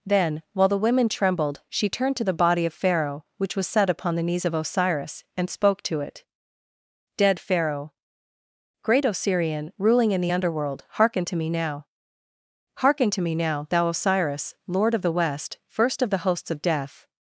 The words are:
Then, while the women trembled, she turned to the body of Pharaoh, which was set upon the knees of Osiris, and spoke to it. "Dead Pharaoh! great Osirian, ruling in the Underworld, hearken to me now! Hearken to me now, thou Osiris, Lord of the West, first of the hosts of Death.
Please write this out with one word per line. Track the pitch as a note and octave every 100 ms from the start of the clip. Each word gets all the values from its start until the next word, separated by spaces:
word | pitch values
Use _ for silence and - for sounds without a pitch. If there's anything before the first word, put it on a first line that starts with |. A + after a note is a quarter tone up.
Then, | F#3+ G3+ E3+ D#3 _
while | G3 F#3+
the | G3+
women | A3 B3+ A3+
trembled, | - F#3+ F3 D3 C#3+ _
she | - G3+
turned | - C4 C4+
to |
the | G3
body | E3 F3 F3
of | E3
Pharaoh, | - F#3 E3+ D3 C#3+ _ _
which | G3
was | G3 F#3+
set | A3 F#3+
upon | F3 F3+
the | E3
knees | E3+ F3
of | F3
Osiris, | D#3 D#3 - F#3 D3+ D3 - _ -
and | F3+
spoke | - G3+ G3
to | - D3+
it. | C#3+ - _ _ _ _ _ _ _ _ _ -
"Dead | G3 F#3
Pharaoh! | - F3+ D#3+ D3 D3+ _ _ _ _ _ _ _ _ _
great | - B3+
Osirian, | C#4 F#3 - F3+ E3 D3+ D3+ -
ruling | G3+ B3 A3
in | F#3+
the | F3
Underworld, | F3+ F#3 D#3 D3 C#3 _
hearken | - A3+ -
to | F3 E3+
me | D#3+
now! | E3 E3 D3 - _ _ _ _ _ _ _ _ -
Hearken | C4 C#4+ A3
to | G3
me | E3+
now, | D#3+ E3 D3 D3+
thou | F3 E3+
Osiris, | E3 G3 F#3+ D#3+ C#3+ - - -
Lord | F3+ A3
of | G#3+
the | F3
West, | E3 E3 C#3+ - - _
first | - B3 -
of | A#3
the | F#3
hosts | F#3+ F3 -
of | D3+
Death. | F3 D3+ C3+ - _ _